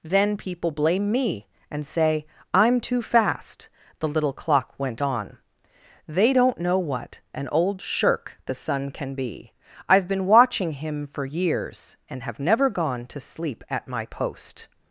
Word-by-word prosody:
"Then 195 +5 +2
people 180 -4 -4
blame 170 +7 +1
me 220 - -1 0.2
and 150 0 -4
say 155 0 +2 0.3
I'm 235 +6 +5
too 245 +1 0
fast," 225 -3 +1 0.3
the 155 - -1
little 150 -2 0
clock 140 -2 0
went 135 -2 -3
on. 130 -7 -3 0.7
"They 200 +11 +3
don't 255 -1 +4
know 175 +2 +1
what 135 -9 -5
an 140 - -5
old 185 +5 +1
shirk - - 0
the - - -3
sun 140 0 +2
can 135 -1 -7
be. 130 -6 -7 0.4
I've 190 -1 +6
been 195 -1 -1
watching 220 -5 +6
him 150 0 -6
for 140 -1 -6
years 165 +5 -2
and 130 -1 -8
have 120 -4 -7
never 220 - +3
gone 125 -8 -3
to 145 - -8
sleep 155 -1 -1
at - - -4
my - - -4
post." - - -4
160 Hz, 160 wpm, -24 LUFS, 140-195 Hz, 0.7 s, I've